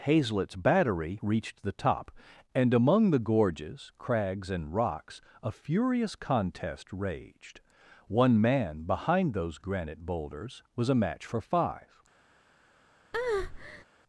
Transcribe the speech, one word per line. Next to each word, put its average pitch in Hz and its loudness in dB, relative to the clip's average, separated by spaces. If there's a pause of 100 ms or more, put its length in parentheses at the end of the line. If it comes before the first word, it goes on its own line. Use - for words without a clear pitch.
Hazlett's 110 2
battery 98 2
reached 107 -2
the 98 -4
top, - -2 (420)
and 127 4
among 170 6
the 139 4
gorges, 107 0
crags, 98 -2
and 82 -4
rocks 104 -4 (220)
a 120 -4
furious 233 -2
contest 92 -4
raged. 92 -10 (460)
One 117 4
man 104 0
behind 147 0
those 85 -4
granite 87 -6
boulders 78 -8 (140)
was 120 0
a 135 2
match 90 0
for 117 -6
five. - -4 (2000)